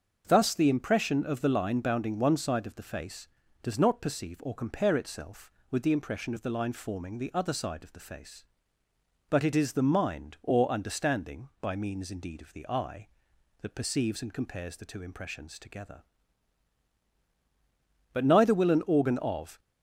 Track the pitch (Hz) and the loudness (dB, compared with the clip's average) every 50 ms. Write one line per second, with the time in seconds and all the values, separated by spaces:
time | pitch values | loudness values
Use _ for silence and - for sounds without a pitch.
0 | _ _ _ _ _ - 165 214 214 - - - 160 143 131 123 - - 220 220 | _ _ _ _ _ 6 6 6 6 4 2 4 4 4 4 2 2 2 2 2
1 | - - 143 139 - - 147 123 - 147 131 110 90 98 120 123 117 127 117 117 | 2 2 0 0 2 0 -4 0 2 2 2 2 2 2 0 0 0 0 0 0
2 | 110 110 107 104 120 139 160 147 - - 127 117 101 127 - - - - - 92 | 0 -2 -2 2 2 2 2 2 2 0 -2 -2 -2 -6 -12 -12 -12 -8 -8 -8
3 | 78 95 - - - _ _ _ _ _ _ _ - 123 107 110 175 233 233 - | -8 -8 -12 -16 -18 _ _ _ _ _ _ _ -6 -4 2 4 4 4 4 2
4 | - 151 - - - 85 87 - - 135 113 - 123 110 - - 202 208 170 127 | -4 -6 -6 -6 -10 -10 -12 -10 -8 -8 -6 -6 -6 -8 -2 0 2 2 2 2
5 | - - - - 76 82 - - - - _ _ _ _ - 127 - 156 151 147 | -2 -4 -12 -12 -12 -14 -16 -18 -20 -20 _ _ _ _ -4 0 2 2 2 2
6 | - - 110 98 - 127 117 113 - 131 117 117 117 117 113 - - - 104 95 | 0 -4 -8 -6 -4 -6 -6 -6 -4 -4 -2 -2 -2 -2 -4 -6 -6 -6 -6 -6
7 | 85 92 107 117 127 - - 180 185 175 143 - - 98 80 78 - - - 90 | -6 -8 -8 -8 -8 -4 -4 -2 -2 -2 -4 -4 -4 -6 -6 -8 -12 -18 -20 -20
8 | - - 80 71 - - - - _ _ _ _ _ _ _ _ _ _ _ _ | -16 -14 -14 -14 -14 -18 -20 -20 _ _ _ _ _ _ _ _ _ _ _ _
9 | _ _ _ _ _ _ - - 151 156 139 151 147 135 - 139 131 139 160 196 | _ _ _ _ _ _ 0 2 2 2 2 2 0 2 0 2 4 4 4 4
10 | 185 110 82 71 73 76 - _ - - 131 120 123 - 104 107 98 107 - - | 2 0 -4 -6 -10 -14 -18 _ -2 2 4 4 4 4 0 -4 -4 -6 -6 -2
11 | - 151 139 107 87 73 71 78 127 135 _ _ - 104 95 101 104 101 98 95 | 0 0 0 -2 -4 -8 -12 -14 -14 -18 _ _ -6 -4 -4 -4 -4 -4 -4 -6
12 | 95 90 101 90 85 90 80 78 - - _ 80 - - 120 131 98 67 - - | -8 -8 -10 -8 -8 -10 -10 -12 -16 -16 _ -14 -8 -4 -4 -4 -4 -6 -10 -14
13 | 110 _ _ _ _ _ _ _ _ _ _ _ - 107 _ - 120 - - 147 | -16 _ _ _ _ _ _ _ _ _ _ _ -14 -12 _ -8 -8 -4 -2 0
14 | 123 110 107 - 123 110 - - 123 - - 95 87 87 - - - - - 101 | 0 0 -2 -4 -8 -8 -6 -6 -8 -6 -6 -10 -10 -10 -12 -14 -16 -14 -12 -12
15 | 90 90 87 - 95 85 - - 76 82 - - - - - 101 101 - - - | -12 -12 -10 -12 -10 -10 -10 -12 -12 -16 -16 -18 -18 -16 -14 -14 -14 -14 -16 -20
16 | _ _ _ _ _ _ _ _ _ _ _ _ _ _ _ _ _ _ _ _ | _ _ _ _ _ _ _ _ _ _ _ _ _ _ _ _ _ _ _ _
17 | _ _ _ _ _ _ _ _ _ _ _ _ _ _ _ _ _ _ _ _ | _ _ _ _ _ _ _ _ _ _ _ _ _ _ _ _ _ _ _ _
18 | _ _ _ 131 127 135 160 202 226 220 220 180 185 175 160 156 - - 165 147 | _ _ _ 2 6 8 8 8 8 6 6 4 6 6 6 4 4 6 4 6
19 | 131 131 123 127 - 120 92 78 78 - - _ _ _ _ _ | 6 4 0 0 -2 -4 -4 -4 -8 -12 -16 _ _ _ _ _